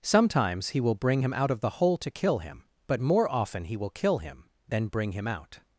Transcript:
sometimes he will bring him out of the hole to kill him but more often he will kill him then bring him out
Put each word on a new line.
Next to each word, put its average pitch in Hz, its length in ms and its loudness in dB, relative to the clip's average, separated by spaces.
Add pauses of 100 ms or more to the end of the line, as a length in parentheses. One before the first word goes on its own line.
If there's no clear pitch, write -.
sometimes 120 640 2
he 135 120 0
will 117 140 2
bring 131 260 2
him 131 140 0
out 135 180 0
of 110 80 -2
the - 220 -2
hole 180 160 4
to - 120 -8
kill 160 300 0
him 78 240 -12 (240)
but 120 140 0
more 185 280 2
often 101 360 -2
he 107 100 -6
will 101 140 -6
kill 190 300 0
him 80 300 -12 (180)
then 110 200 0
bring 107 240 -2
him 101 160 -6
out 92 320 -10 (200)